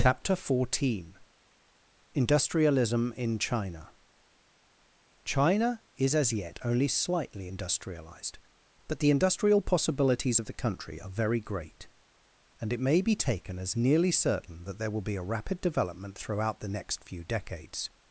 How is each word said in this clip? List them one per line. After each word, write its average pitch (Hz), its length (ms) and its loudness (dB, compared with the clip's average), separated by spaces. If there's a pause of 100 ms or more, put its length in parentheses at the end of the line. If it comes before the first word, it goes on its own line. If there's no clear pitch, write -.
CHAPTER - 320 4
fourteen 123 840 0 (960)
INDUSTRIALISM 131 1000 4
IN 117 200 -2
CHINA 95 540 -4 (1300)
China 208 580 0 (120)
is 135 200 0
as 143 180 2
yet 92 320 -6
only 120 220 2
slightly 139 600 -4
industrialized, 87 920 -8 (480)
but - 140 -4
the 147 100 6
industrial 185 500 4
possibilities 135 760 2
of 110 80 2
the - 160 -10
country 87 400 -4
are 98 220 -4
very 113 180 2
great, 87 480 -8 (720)
and 110 140 -2
it 127 120 -2
may 160 140 6
be 214 160 2
taken 92 420 -2
as 92 160 -6
nearly 147 360 4
certain 87 540 -2
that 95 120 -8
there 110 140 -2
will 104 180 -4
be 101 80 -2
a 92 160 -4
rapid 113 300 -4
development 98 560 -2
throughout 107 420 -2
the 104 80 -6
next - 340 -6
few 85 220 -10
decades. 90 640 -6 (220)